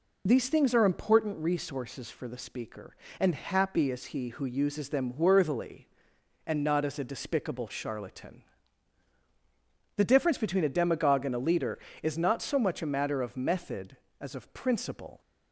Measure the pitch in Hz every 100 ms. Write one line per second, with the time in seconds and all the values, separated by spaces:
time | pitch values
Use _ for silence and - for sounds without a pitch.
0 | _ _ 180 254 - 311 269 240 202 180
1 | - 220 214 185 160 180 - 135 120 -
2 | 117 - 123 120 - 127 113 - - _
3 | - - 185 147 - 185 190 175 139 127
4 | - 143 123 - 135 127 143 143 139 143
5 | 127 123 170 196 156 127 92 85 - _
6 | _ _ _ _ - 151 147 147 143 143
7 | 131 139 - 160 - 123 113 - - 107
8 | 95 - 80 87 _ _ _ _ _ _
9 | _ _ _ _ _ _ _ _ _ -
10 | 170 262 339 277 202 185 151 165 175 165
11 | 151 139 131 123 139 170 127 101 - -
12 | 156 147 170 226 - 277 214 - 151 139
13 | 143 139 120 127 135 180 - 110 95 -
14 | _ _ 143 131 - - - 120 - 104
15 | 80 - _ _ _